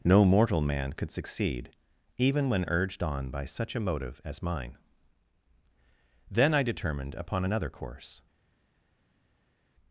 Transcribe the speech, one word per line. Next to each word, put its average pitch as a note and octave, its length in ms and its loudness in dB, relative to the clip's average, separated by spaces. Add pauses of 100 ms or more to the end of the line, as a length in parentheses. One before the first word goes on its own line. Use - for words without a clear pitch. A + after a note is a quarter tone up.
No G2 220 8
mortal F#2+ 360 4
man C#2 320 -2
could - 180 -6
succeed, D#2 580 -6 (480)
even C3+ 320 2
when F#2 180 2
urged F#2 360 -2
on C#2 260 -4
by C#2 160 -6
such - 300 -8
a - 40 -2
motive D2 460 -4
as - 160 -8
mine. C#2+ 380 -6 (1500)
"Then C3+ 260 4
I C#3 80 2
determined D2 500 -2
upon - 320 -4
another F#2+ 260 0
course. - 520 -12 (1700)